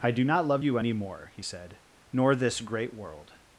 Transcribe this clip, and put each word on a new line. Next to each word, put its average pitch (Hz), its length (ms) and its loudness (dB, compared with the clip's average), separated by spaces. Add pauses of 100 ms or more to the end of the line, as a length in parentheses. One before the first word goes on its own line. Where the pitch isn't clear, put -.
I 120 80 4
do 120 120 2
not 156 240 2
love 139 160 2
you 135 180 2
any 117 160 2
more,' 95 420 -6
he 101 80 -14
said,' 90 360 -12 (340)
Nor 131 240 4
this 123 260 0
great 113 320 -4
world. 80 380 -14 (280)